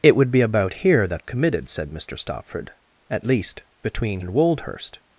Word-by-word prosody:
"It - - +10
would 135 -2 +4
be 130 0 +6
about 110 -5 +1
here 180 - +6
that 85 -3 -7
committed," 130 - -1
said 75 -1 -4
Mister 80 - -9
Stopford; - - -8 0.4
"at - - -4
least, 125 -7 0 0.2
between 105 -5 -3
and 90 0 -8
Woldhurst." 155 - 0
115 Hz, 175 wpm, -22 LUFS, 90-135 Hz, 0.4 s, It